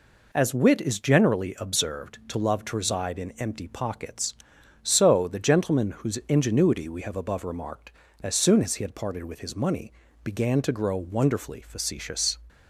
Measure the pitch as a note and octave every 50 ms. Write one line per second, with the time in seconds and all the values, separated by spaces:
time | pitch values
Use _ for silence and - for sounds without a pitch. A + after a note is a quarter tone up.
0 | _ _ _ _ _ _ _ C#3+ C3+ - - B2 C3+ B3 D4 - - C#3 A2 F#2+
1 | - C3 C#3 C#3 A3+ C#3+ G#2+ F#2 F#2+ F2+ - - - F#2+ F#2 - - D#2+ D2 C#2+
2 | D2 D#2 - - - - - A2 G#2+ G#2+ G#2+ G#2 G#2+ - - A2 F#2 - G#2 F#2
3 | F#2 F2+ F2+ F#2+ F2+ F#2 - - B2 A2 G#2 - F2+ E2 - - B2+ A2+ G2+ -
4 | - - - - - - - _ - _ _ - - - _ _ _ - - -
5 | G3 F3+ A#2+ F#2 F2+ F2 F2+ G2+ - C#3+ D3 F3 F3 - D#3+ C3+ A2 G2 - -
6 | - A#2 G2+ - - - D3+ D3 C3+ A#2+ G#2+ B2 F#3 F3 A#2+ - D#2 E2 E2 F2
7 | - A2 F2 F#2+ F2 - G2 F#2 - F2+ E2+ F2 D2+ D2 - - _ - _ _
8 | _ _ _ _ - F#2+ - - - - - - A#2 G2+ - - A2 F2+ - -
9 | - G2+ F2+ F2+ E2+ E2 E2 - - E2 - G2 A#2 F#3+ E3 - - - - -
10 | _ _ _ _ - G#2+ G2+ A#2 A#2 A#2+ B2+ C#3+ C3+ - C3+ G#2 G#2+ G2 F#2+ F#2+
11 | F2 F2 G2+ A2+ C3 C#3+ A#2+ - - - - - - - - - - - - D2
12 | - - - - - - - - - - - _ -